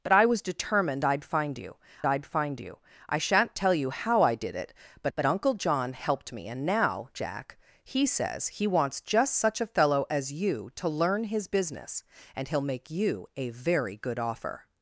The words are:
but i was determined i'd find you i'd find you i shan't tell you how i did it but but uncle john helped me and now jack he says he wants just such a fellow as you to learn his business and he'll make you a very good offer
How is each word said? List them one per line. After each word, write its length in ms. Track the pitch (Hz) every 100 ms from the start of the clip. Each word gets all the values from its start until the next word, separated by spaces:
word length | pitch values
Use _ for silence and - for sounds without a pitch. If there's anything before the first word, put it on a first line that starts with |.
but 80 | -
i 140 | 190
was 160 | 233 233
determined 640 | - 175 - 208 175 135
i'd 180 | 139 143
find 340 | - 160 147 123
you 200 | 92 - - - 139
i'd 180 | 139
find 340 | 143 160 147 131
you 200 | 90 - _ - -
i 100 | 151
shan't 360 | - 202 226
tell 200 | - 190
you 160 | 170 131
how 320 | - 220 233
i 120 | 143
did 200 | 117 101
it 180 | 87 - - - -
but 120 | 143
but 120 | -
uncle 280 | 139 185 277
john 400 | 220 180 143 127
helped 400 | 127 - 139 -
me 140 | 120 90
and 180 | 127
now 440 | 147 214 165 95 120
jack 440 | - 87 101 - - _ _
he 220 | - 262
says 420 | 277 - 117 58 -
he 180 | - 208
wants 340 | 180 139 -
just 340 | - 214 -
such 240 | - 220 -
a 80 | 226
fellow 380 | - 147 143 -
as 220 | 147 135
you 400 | 147 202 120 104
to 120 | - 175
learn 380 | 151 170 208
his 220 | 220 214 190
business 560 | 196 170 113 - - _ - -
and 120 | - 135
he'll 140 | 151
make 280 | 139 127 -
you 380 | 160 208 104 -
a 140 | - 123
very 480 | 117 127 170 110 107
good 220 | 127 117
offer 480 | 117 113 - - - _